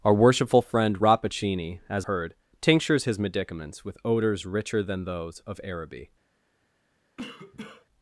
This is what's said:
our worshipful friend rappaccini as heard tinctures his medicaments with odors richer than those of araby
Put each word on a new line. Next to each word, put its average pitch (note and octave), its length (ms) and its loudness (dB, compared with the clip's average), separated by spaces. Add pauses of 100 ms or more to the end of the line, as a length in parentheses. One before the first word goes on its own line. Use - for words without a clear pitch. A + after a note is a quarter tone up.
our G#2 120 6
worshipful B2 480 4
friend A2 340 0
rappaccini G2 920 0
as G2 180 -4
heard F2 300 -4 (280)
tinctures D#3+ 420 4
his G#2 160 -2
medicaments F2+ 640 -6
with G2 180 -12
odors A2 440 0
richer G#2 360 -2
than F#2 220 -4
those F2 360 -8
of G2 220 -12
araby D#2+ 480 -12 (1900)